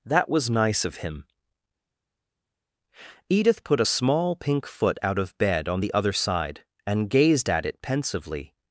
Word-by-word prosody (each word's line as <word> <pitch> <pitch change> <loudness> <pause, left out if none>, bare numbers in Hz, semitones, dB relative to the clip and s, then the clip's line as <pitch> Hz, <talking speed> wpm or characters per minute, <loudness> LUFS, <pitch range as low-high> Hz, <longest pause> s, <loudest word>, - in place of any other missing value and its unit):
"That 170 +5 +2
was 150 -6 +1
nice 110 -3 +2
of - - -6
him." 75 -3 -9 2.0
Edith 215 +4 +3
put 145 - +1
a - - +3
small 160 +7 +2
pink 145 -2 -2
foot - - -1
out 95 0 -1
of 95 -1 -4
bed 90 -6 0
on 90 +2 -2
the 105 - -3
other 105 -1 +1
side 85 -7 -2 0.2
and 105 0 -1
gazed 145 0 +4
at - - 0
it - - -7
pensively. 135 +2 -5
110 Hz, 160 wpm, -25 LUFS, 95-145 Hz, 2.0 s, gazed